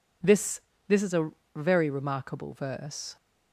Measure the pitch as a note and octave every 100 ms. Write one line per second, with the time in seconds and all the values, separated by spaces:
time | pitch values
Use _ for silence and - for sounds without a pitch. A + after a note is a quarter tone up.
0 | _ _ F3 G#3 - - _ _ - G3
1 | G3+ F3 D#3+ _ _ D3+ D3+ F3+ D#3 C#3
2 | C#3+ C3+ - C#3+ D3 C3+ C#3 B2+ D3 -
3 | - - _ _ _